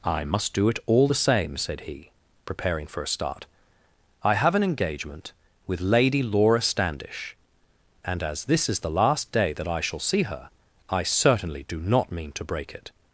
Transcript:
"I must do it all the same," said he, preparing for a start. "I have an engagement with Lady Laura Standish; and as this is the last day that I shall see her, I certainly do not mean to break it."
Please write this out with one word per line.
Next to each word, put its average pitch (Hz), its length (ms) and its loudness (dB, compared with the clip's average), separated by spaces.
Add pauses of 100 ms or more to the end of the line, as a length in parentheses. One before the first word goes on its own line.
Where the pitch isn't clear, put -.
"I 80 200 0
must 82 300 -2
do 101 140 2
it 117 200 0
all 123 200 6
the 143 80 0
same," 110 440 0
said - 240 -8
he, 71 300 -12 (340)
preparing 78 420 -4
for - 160 -8
a - 40 -6
start. - 380 -6 (760)
"I 104 120 4
have 165 200 2
an 202 80 2
engagement 80 720 -4 (340)
with 90 140 -2
Lady 127 420 4
Laura 110 380 4
Standish; - 720 -4 (680)
and 87 200 -2
as 76 220 -6
this 160 240 2
is 104 100 -2
the 82 100 -4
last 110 420 2
day 98 220 2
that 80 140 -6
I 82 140 -2
shall 78 180 -4
see 202 220 0
her, 80 280 -6 (400)
I 90 140 0
certainly 85 600 2
do 80 180 -6
not 107 300 2
mean 78 220 -6
to - 100 -8
break 78 300 -6
it." - 180 -16 (220)